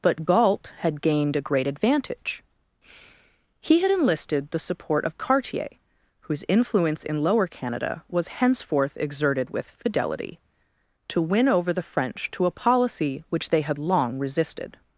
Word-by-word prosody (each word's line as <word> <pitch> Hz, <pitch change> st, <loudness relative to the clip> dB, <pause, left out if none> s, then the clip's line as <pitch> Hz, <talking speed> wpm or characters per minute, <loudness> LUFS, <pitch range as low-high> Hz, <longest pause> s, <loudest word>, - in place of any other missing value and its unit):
But 160 Hz, 0 st, +1 dB
Galt 195 Hz, +3 st, +3 dB
had 155 Hz, -4 st, -2 dB
gained 150 Hz, -1 st, +2 dB
a -, -, +1 dB
great 140 Hz, -2 st, 0 dB
advantage. 265 Hz, -, -1 dB, 1.2 s
He 330 Hz, +1 st, +5 dB
had 385 Hz, +1 st, +3 dB
enlisted 160 Hz, -, +1 dB
the 165 Hz, -, -2 dB
support 160 Hz, -3 st, -2 dB
of 160 Hz, -1 st, -4 dB
Cartier, 265 Hz, 0 st, 0 dB, 0.5 s
whose 150 Hz, -2 st, -5 dB
influence 185 Hz, -7 st, +2 dB
in 150 Hz, -1 st, -3 dB
Lower 200 Hz, +3 st, +3 dB
Canada 125 Hz, +1 st, -5 dB
was 175 Hz, -1 st, -1 dB
henceforth 160 Hz, -, +1 dB
exerted 145 Hz, -3 st, -1 dB
with -, -, -6 dB
fidelity -, -, -3 dB, 0.7 s
to 175 Hz, -, 0 dB
win 205 Hz, +11 st, +3 dB
over 175 Hz, -5 st, +3 dB
the 185 Hz, -, -3 dB
French 130 Hz, -, -4 dB
to 180 Hz, -, -1 dB
a 180 Hz, -, +3 dB
policy 240 Hz, -, +1 dB
which 165 Hz, -, -2 dB
they 160 Hz, -2 st, +4 dB
had 145 Hz, -1 st, -3 dB
long 145 Hz, -6 st, +1 dB
resisted. 140 Hz, +3 st, -3 dB
165 Hz, 150 wpm, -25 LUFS, 145-205 Hz, 1.2 s, He